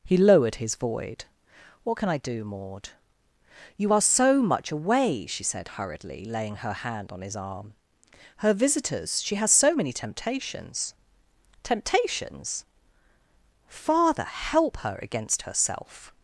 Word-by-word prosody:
He 185 - +2
lowered 185 - +7
his 110 -1 -4
void. 120 -3 -6 0.6
"What 230 -1 -2
can 215 -2 -3
I 160 -4 0
do, 120 -4 -7
Maud?" 100 -1 -12 0.9
"You 210 +1 +2
are 210 0 +5
so 265 +6 +6
much 215 -6 0
away," 165 - +1
she - - -6
said - - -3
hurriedly, 95 - -10
laying 110 -2 -6
her 105 0 -6
hand 110 -2 -8
on 90 - -13
his 100 +2 -9
arm. 95 +2 -11 0.6
"Her 215 0 +3
visitors 280 +8 0
she 205 - -3
has 215 +1 +2
so 290 +3 +9
many 225 - -2
temptations" 225 - -6 0.7
"Temptations?" 380 - -2 1.0
"Father, 325 0 +1
help 320 +1 0
her - - -7
against - - -2
herself!" - - -2
185 Hz, 135 wpm, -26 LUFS, -, 1.0 s, so